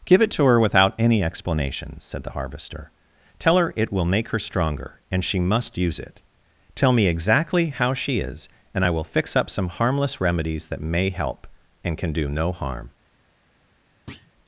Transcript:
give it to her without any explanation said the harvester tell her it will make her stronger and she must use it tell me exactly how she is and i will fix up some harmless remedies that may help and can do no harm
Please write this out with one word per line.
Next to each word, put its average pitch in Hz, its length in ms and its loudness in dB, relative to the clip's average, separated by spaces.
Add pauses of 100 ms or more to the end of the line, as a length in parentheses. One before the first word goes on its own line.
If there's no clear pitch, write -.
give 190 160 6
it 240 100 2
to 147 140 2
her 123 140 6
without 98 380 6
any 113 260 4
explanation 78 760 -2
said - 240 -10
the 67 80 -8
harvester 69 600 -10 (480)
tell 170 180 2
her 175 180 0
it 110 160 0
will 92 140 0
make 98 240 0
her 117 100 -2
stronger 76 640 -4 (100)
and 92 120 -2
she - 160 -2
must 98 380 0
use 87 220 0
it - 220 -14 (540)
tell 131 180 4
me 113 140 4
exactly 113 600 2
how 131 260 -2
she 131 260 -2
is 64 280 -6 (260)
and 92 120 2
i 92 80 2
will 80 140 0
fix - 300 -4
up 127 140 0
some 92 200 -2
harmless 135 520 -2
remedies 80 480 0
that 78 120 -6
may 87 280 0
help 82 380 -4 (360)
and 80 140 -2
can 82 160 -4
do 73 160 0
no 80 240 -2
harm 62 380 -8 (1600)